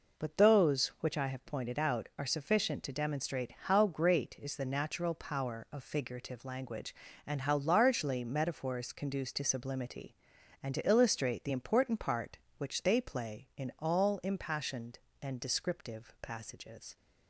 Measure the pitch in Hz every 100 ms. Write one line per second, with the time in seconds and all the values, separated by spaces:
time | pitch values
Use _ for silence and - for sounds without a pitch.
0 | _ _ 151 - 214 220 165 135 - -
1 | 156 156 135 131 - 139 120 123 151 120
2 | - - 143 151 - 214 - 143 - 131
3 | 151 143 - 135 120 - - 196 214 151
4 | 170 175 - - 143 - 131 135 151 -
5 | 170 160 - 143 127 113 - 143 - 151
6 | 123 123 - 123 131 127 131 113 - -
7 | - - - 143 131 147 139 185 254 247
8 | 147 127 120 147 160 151 131 123 123 -
9 | 147 135 131 - 143 131 131 131 123 -
10 | - _ _ _ - - 139 131 - 226
11 | 247 - 131 113 - 131 - 226 269 226
12 | - 120 - - _ _ 139 - 185 233
13 | - 131 113 107 - - 131 - 160 175
14 | 202 202 190 196 - 151 - 123 117 -
15 | _ _ 139 127 131 - - 175 - 110
16 | - _ - 113 107 - - 113 - -
17 | _ _